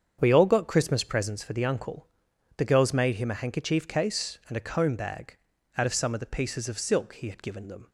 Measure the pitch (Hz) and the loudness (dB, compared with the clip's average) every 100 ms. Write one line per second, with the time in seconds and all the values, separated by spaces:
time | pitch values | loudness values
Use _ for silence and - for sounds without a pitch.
0 | _ _ 123 135 190 220 175 160 - 131 | _ _ 6 8 8 4 4 0 2 -2
1 | - 113 104 104 - 110 123 135 - - | 0 -2 -2 -8 -8 -4 -2 -4 -6 -12
2 | _ _ _ _ _ - 147 135 131 131 | _ _ _ _ _ -6 4 6 6 2
3 | 127 104 120 104 123 131 - 160 156 156 | 0 0 -4 -4 -4 -6 -2 -2 0 -2
4 | 208 - - - - 117 - - 165 113 | -2 -4 -6 -10 -8 -8 -4 0 0 0
5 | 98 98 - _ _ _ _ - 123 - | -6 -8 -14 _ _ _ _ -2 -2 0
6 | 123 113 120 - 131 - 120 107 - 196 | -2 -4 -6 -4 -4 -4 -8 -8 0 0
7 | - - 110 95 - 98 101 95 - | 0 -12 -12 -10 -12 -10 -12 -16 -16